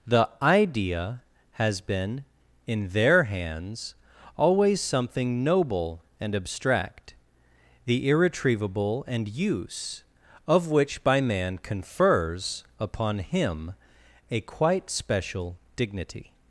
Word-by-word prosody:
The 115 Hz, -1 st, +5 dB
"idea" 120 Hz, -, +3 dB, 0.3 s
has 110 Hz, -4 st, 0 dB
been, 105 Hz, +7 st, -4 dB, 0.4 s
in 105 Hz, -5 st, -3 dB
their 115 Hz, -, +6 dB
hands, 90 Hz, +2 st, -7 dB, 0.4 s
always 200 Hz, +1 st, +4 dB
something 125 Hz, -5 st, -1 dB
noble 100 Hz, -, +1 dB, 0.2 s
and 105 Hz, -1 st, -5 dB
abstract, 90 Hz, -9 st, -2 dB, 0.7 s
the 125 Hz, +3 st, +1 dB
irretrievable 115 Hz, -, +1 dB
and 115 Hz, -4 st, -3 dB
use 160 Hz, -, -4 dB, 0.4 s
of 180 Hz, -2 st, +4 dB
which 145 Hz, -2 st, +1 dB
by 135 Hz, 0 st, +5 dB
man 95 Hz, -7 st, -2 dB
confers 95 Hz, -, 0 dB
upon 105 Hz, 0 st, -3 dB
him 90 Hz, -, -3 dB, 0.6 s
a 115 Hz, -2 st, -1 dB
quite 170 Hz, -, 0 dB
special 90 Hz, -2 st, -3 dB, 0.2 s
dignity. 100 Hz, -8 st, -6 dB
110 Hz, 100 wpm, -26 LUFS, 95-140 Hz, 0.7 s, their